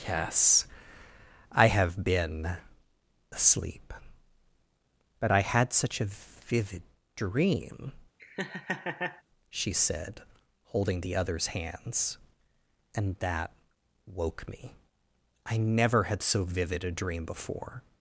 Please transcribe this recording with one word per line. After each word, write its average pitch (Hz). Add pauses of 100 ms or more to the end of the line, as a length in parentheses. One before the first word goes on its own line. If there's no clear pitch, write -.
"Yes, - (840)
I 113
have 95
been 85 (800)
asleep; - (1300)
but 110
I 98
had 120
such -
a 113
vivid 101 (320)
dream," 127 (1600)
she -
said, - (480)
holding 98
the 90
other's 90
hands, - (760)
"and 98
that 85 (500)
woke 87
me. - (720)
I 113
never 113
had -
so -
vivid 87
a 92
dream 85
before. - (180)